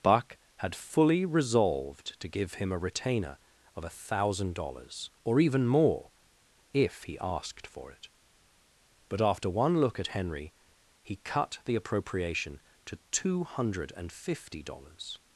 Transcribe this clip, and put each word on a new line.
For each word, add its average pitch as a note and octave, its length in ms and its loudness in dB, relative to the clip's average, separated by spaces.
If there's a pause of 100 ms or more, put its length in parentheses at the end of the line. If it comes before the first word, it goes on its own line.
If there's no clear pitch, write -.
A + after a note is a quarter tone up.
Buck G#2 340 6 (200)
had F#2 180 -4
fully D#3+ 500 4
resolved A2 920 2
to - 80 -10
give F#2+ 280 -4
him F#2+ 160 -2
a F#2 60 0
retainer F2+ 600 -2 (380)
of - 80 -8
a E2 60 -8
thousand G2+ 640 -2
dollars, B1+ 540 -10 (140)
or A#2 160 4
even C3+ 280 4
more, C3+ 440 2 (640)
if - 300 0
he - 160 -10
asked - 480 -6
for C2 240 -14
it, - 180 -20 (1000)
but G2+ 120 0
after G2+ 280 4
one C#3 320 2
look B2+ 180 2
at - 80 -4
Henry D#2+ 460 -4 (500)
he - 140 -8
cut - 480 -4
the A#2+ 100 0
appropriation F2 840 -2 (260)
to - 120 -12 (140)
two F#3 320 0
hundred G2 540 -4
and F2 140 -10
fifty - 500 -8
dollars. C#2+ 580 -14 (160)